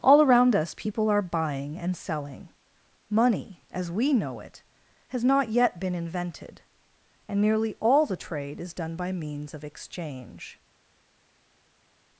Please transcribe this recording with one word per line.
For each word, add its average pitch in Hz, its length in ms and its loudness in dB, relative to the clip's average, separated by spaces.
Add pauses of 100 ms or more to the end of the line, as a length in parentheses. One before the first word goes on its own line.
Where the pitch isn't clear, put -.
All 285 160 8
around 247 360 6
us 165 180 0
people 214 380 -2
are 208 100 4
buying 151 560 -2
and 180 180 -2
selling. 147 540 -8 (600)
Money, 208 600 2
as 175 220 -6
we 247 220 2
know 139 260 0
it, - 240 -16 (460)
has 240 140 -4
not 269 260 4
yet 233 300 2
been 185 140 -4
invented, 175 680 -8 (640)
and 202 120 -2
nearly 220 400 2
all 277 260 4
the 202 120 -4
trade 147 420 -8
is 170 140 -10
done 165 220 -4
by 180 160 -4
means 147 420 -6
of 151 100 -10
exchange. - 960 -10 (1600)